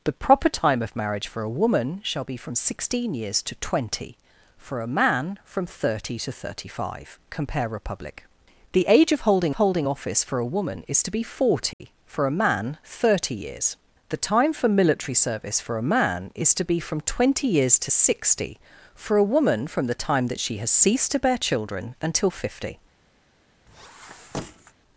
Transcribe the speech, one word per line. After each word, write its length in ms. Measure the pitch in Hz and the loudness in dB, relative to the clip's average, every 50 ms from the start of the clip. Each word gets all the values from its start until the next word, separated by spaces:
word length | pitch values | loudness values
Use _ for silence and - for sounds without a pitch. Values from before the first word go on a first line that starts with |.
| _ | _
The 80 | - | -4
proper 380 | - _ - - 269 - - 311 | -4 _ 4 4 4 6 6 0
time 320 | - - - 151 135 120 | 0 2 2 2 4 2
of 140 | 113 - - | 0 -4 -4
marriage 320 | 117 107 104 104 104 - | -4 -4 -2 -2 -4 -6
for 160 | - - 117 107 | -8 -6 -6 -4
a 60 | 110 | -4
woman 500 | 117 147 208 240 214 120 117 131 175 196 | 0 0 2 2 2 2 0 -2 -4 -6
shall 220 | - - - 151 127 | -6 -6 -6 -6 -6
be 120 | - 131 | -6 -8
from 200 | 120 - 120 120 | -10 -8 -8 -8
sixteen 580 | - - - 247 - - - - 247 240 226 160 | -6 -4 -6 -6 -6 -6 -4 -4 -4 -2 -4 -4
years 300 | 117 110 101 - - - | -4 -4 -4 -4 -4 -4
to 100 | - - | -6 -10
twenty; 640 | - - - - 156 120 104 - - - - - _ _ _ _ _ _ _ _ | -8 -6 -2 -2 -2 -2 -4 -6 -8 -10 -12 -14 _ _ _ _ _ _ _ _
for 240 | _ - - 139 120 | _ -12 -8 -6 -6
a 60 | 113 | -4
man, 500 | 117 135 185 254 247 160 127 139 175 202 - _ | -2 0 0 2 2 2 0 -2 -4 -8 -10 _
from 220 | - - 196 180 | -8 -6 -6 -6
thirty 500 | 175 - - - 127 107 104 - - 123 | -6 -6 -2 -2 -2 -2 -2 -6 -8 -8
to 140 | 110 - - | -6 -6 -8
thirty 360 | 127 - - - - - - | -10 -8 -10 -10 -10 -10 -14
five 520 | - - - 107 - - - - - - _ _ _ | -12 -8 -6 -6 -6 -6 -10 -16 -18 -20 _ _ _
(compare 380 | - - 147 - - 151 123 | -6 -6 -6 -4 -2 -2 -2
Republic). 560 | 110 113 104 _ - 101 - 76 73 _ - - _ _ _ _ _ _ _ - _ | -2 -4 -6 _ -8 -8 -8 -10 -14 _ -16 -20 _ _ _ _ _ _ _ -20 _
The 160 | - 185 175 | 2 2 6
age 240 | - 214 285 320 - | 8 8 8 8 6
of 100 | 311 262 | 2 2
holding 320 | - 220 196 185 175 156 135 | 2 2 2 4 2 0 2
holding 320 | - 214 196 180 170 143 | 2 2 2 2 2 0
office 380 | 135 143 - - - 98 - | 0 -2 -2 -4 -2 -2 -2
for 160 | - - 139 123 | -2 -2 -2 -2
a 80 | 120 | -2
woman 380 | 123 151 202 196 135 95 - - - | -2 -2 -2 -2 -4 -6 -8 -6 0
is 140 | 139 - | 2 2
to 80 | - 185 | 2 2
be 120 | 190 226 | -2 -4
forty, 680 | 233 - - - 269 240 175 127 - - - _ - - _ _ _ | -4 -6 -2 2 4 4 4 2 0 -6 -8 _ -20 -20 _ _ _
for 180 | _ - - 143 | _ -4 -2 0
a 60 | 135 | 0
man 480 | 143 185 220 185 117 95 104 123 151 - | 0 0 2 2 0 0 -2 -6 -6 -10
thirty 520 | _ - - - - 226 208 170 - - 131 | _ -20 -4 0 4 4 4 2 0 -4 -6
years. 420 | 101 80 69 62 60 - - - _ _ _ _ _ _ _ | -6 -8 -10 -8 -4 -6 -6 -6 _ _ _ _ _ _ _
The 80 | - | -6
time 380 | - - - 202 226 269 320 311 | -6 -2 2 4 4 4 2 2
for 140 | - - 226 | 2 2 4
military 460 | 202 196 190 165 143 - - - 127 | 4 6 6 4 4 2 -2 -4 -2
service 460 | - - 131 113 107 - - 107 - | -2 0 -2 -4 -4 -6 -4 -6 -6
for 160 | - - 120 | -4 -4 -4
a 60 | 113 | -2
man 480 | 113 147 208 254 202 110 90 87 92 - | 0 0 2 2 2 0 -2 -4 -8 -10
is 220 | _ - 143 - - | _ 0 0 2 2
to 100 | - 175 | 2 0
be 140 | - 175 170 | 0 0 -2
from 220 | - - 160 151 | -2 -4 -6 -4
twenty 460 | - - - - 247 269 269 - - | -4 -4 0 2 2 2 2 2 0
years 300 | 254 185 147 131 127 - - | 2 4 4 6 4 4 2
to 100 | - - | 2 -2
sixty; 680 | - - - - - - - - - - 90 69 - _ _ - - - - - _ | 0 0 2 0 0 0 0 -2 0 0 -2 -8 -8 _ _ -20 -20 -20 -20 -20 _
for 220 | - - - 214 | -18 -2 2 4
a 100 | 208 202 | 4 4
woman, 400 | 196 233 311 294 190 120 104 127 | 4 4 4 4 4 4 2 0
from 200 | 165 - 190 139 | -2 -2 -2 0
the 140 | 120 120 - | 0 -2 -4
time 280 | - - 147 131 127 120 | -2 0 2 2 2 0
that 100 | 127 131 | -2 -4
she 200 | - - 117 98 | -4 -6 -4 -4
has 120 | 117 - | -2 0
ceased 400 | - - - 196 226 269 - - | 4 6 6 6 6 2 0 -2
to 80 | - 269 | -2 0
bear 180 | - 262 254 | 2 2 0
children 580 | 240 - - 147 117 107 - 101 92 95 113 123 _ | 0 0 0 0 -2 -2 -4 -6 -6 -6 -8 -8 _
until 280 | - 160 160 - - 190 | -4 -2 0 2 0 0
fifty. 500 | - - - 107 - - - - - _ _ _ _ _ _ _ _ _ _ _ _ _ _ _ _ _ _ - - - - - - - - - - - - - - - - - - _ _ - _ _ _ _ _ | 0 -2 -8 -8 -6 -6 -10 -10 -10 _ _ _ _ _ _ _ _ _ _ _ _ _ _ _ _ _ _ -20 -20 -20 -20 -20 -20 -20 -20 -20 -20 -20 -20 -10 -10 -10 -10 -10 -18 _ _ -20 _ _ _ _ _